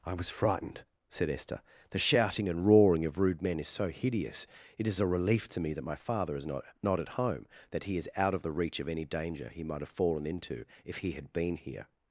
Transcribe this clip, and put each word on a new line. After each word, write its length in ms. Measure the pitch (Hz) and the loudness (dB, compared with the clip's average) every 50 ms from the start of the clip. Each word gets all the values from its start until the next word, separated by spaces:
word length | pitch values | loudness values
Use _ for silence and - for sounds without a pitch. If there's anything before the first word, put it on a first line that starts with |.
| - | -6
"I 100 | 90 90 | -6 -4
was 160 | 87 90 - | -4 -4 -4
frightened," 540 | - - 117 110 95 - - - - - - _ _ _ _ _ | -2 0 2 2 2 0 -4 -10 -12 -14 -18 _ _ _ _ _
said 200 | - - 87 76 | -2 -2 0 0
Esther. 320 | 69 65 - - - - _ _ - - - _ | -2 -4 -4 -8 -10 -10 _ _ -20 -20 -20 _
"The 80 | - 95 | -2 2
shouting 500 | - - 143 120 113 95 - - 104 92 | 4 4 6 4 4 2 0 -2 -2 -2
and 160 | 85 85 90 | -2 2 8
roaring 400 | 104 107 107 104 95 85 80 80 | 10 10 10 10 8 6 4 2
of 140 | 80 71 90 | -2 0 2
rude 220 | 98 92 90 76 | 2 2 2 0
men 180 | 90 92 85 78 | -2 -2 -2 -2
is 80 | 73 | -2
so 220 | - - - 104 87 | -2 -2 -2 -2 -4
hideous. 580 | - - - 127 120 104 73 55 - - - - - - - - - | -4 -2 -2 -2 -2 -2 -4 -4 -4 -6 -6 -6 -10 -20 -20 -18 -8
It 100 | - 110 | -4 -2
is 120 | 110 95 87 | -2 2 2
a 60 | 104 | 2
relief 420 | 90 90 90 90 98 113 110 - - | 2 2 2 4 4 2 2 2 -4
to 100 | - 90 | -6 -4
me 140 | 82 78 78 | -4 -2 -4
that 100 | 76 64 | -4 -6
my 120 | - 76 | -6 -8
father 400 | - - - 117 107 92 80 73 | -6 -4 -4 -2 -2 -2 -2 -4
is 100 | 69 71 | -6 -4
not 180 | 76 71 65 - - - _ | -6 -6 -6 -8 -10 -14 _
not 180 | - 101 92 - | 0 0 0 0
at 100 | - - | -2 -4
home 380 | - - 127 120 85 58 52 _ - - - _ | -4 -2 -2 -2 -2 -4 -8 _ -20 -20 -16 _
that 140 | - 80 - | -8 -6 -4
he 140 | 101 95 | -2 -4
is 120 | 87 - - - | -4 -4 -4 0
out 180 | 98 95 98 95 | 2 2 2 2
of 80 | 92 | 0
the 100 | - 82 | -4 -4
reach 280 | 76 80 87 78 - - | -2 -2 -2 -2 -2 -6
of 80 | 73 | -6
any 180 | 73 82 80 80 | -4 -4 -4 -4
danger 440 | 71 - 80 80 85 82 71 64 57 | -4 -4 -4 -4 -4 -6 -8 -10 -10
he 140 | - 82 80 | -10 -8 -6
might 180 | 78 76 73 | -6 -6 -6
have 80 | 71 - | -8 -8
fallen 360 | - - 92 85 80 76 73 | -2 0 2 2 2 0 -2
into 400 | 76 87 87 - - - 58 57 _ - - _ | -4 -4 -6 -6 -8 -8 -10 -10 _ -20 -18 _
if 120 | - - | -10 -8
he 140 | - - 90 | -4 -4 -4
had 220 | 71 71 71 69 - | -6 -6 -12 -6 -4
been 240 | 85 85 87 85 | -2 -2 -2 -2
here. 300 | 82 - - 64 50 - _ _ _ _ _ | -4 -6 -10 -12 -12 -14 _ _ _ _ _